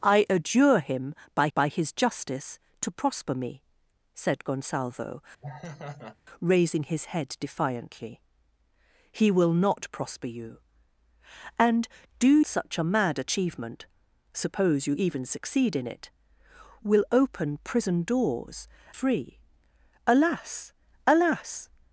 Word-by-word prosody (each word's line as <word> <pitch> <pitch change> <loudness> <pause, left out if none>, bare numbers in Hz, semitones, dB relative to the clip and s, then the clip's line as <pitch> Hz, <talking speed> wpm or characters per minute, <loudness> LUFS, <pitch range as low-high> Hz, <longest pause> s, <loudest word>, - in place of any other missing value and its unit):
"I 205 +1 +6
adjure 235 - +5
him 135 -2 -5 0.2
by 145 +1 +4
by 140 +1 +3
his 150 +1 -3
justice 150 - -3 0.2
to - - -1
prosper 250 - -3
me," 130 +1 -8 0.5
said - - -3
Gonsalvo, 135 -2 -5 1.2
raising 170 -3 +3
his 160 0 -5
head 160 -7 -5
defiantly. 130 -4 -6 0.9
"He 215 -1 +4
will 180 -3 +4
not 190 +4 +1
prosper 130 - -8
you. 115 -1 -13 1.0
And 230 0 +4 0.3
do 280 +5 +7
such - - -4
a - - +1
mad 175 -4 +1
achievement 130 -5 -4 0.5
(suppose 155 -8 0
you 145 - +1
even 145 -5 -2
succeed 250 - -1
in - - -3
it) - - -12 0.7
will 210 -1 +4
open 235 - +2
prison 185 -1 -1
doors 240 +4 -2 0.2
free? 260 -2 -3 0.7
Alas! 285 +8 +2 0.3
alas! 330 +2 +3
175 Hz, 110 wpm, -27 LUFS, 140-230 Hz, 1.2 s, do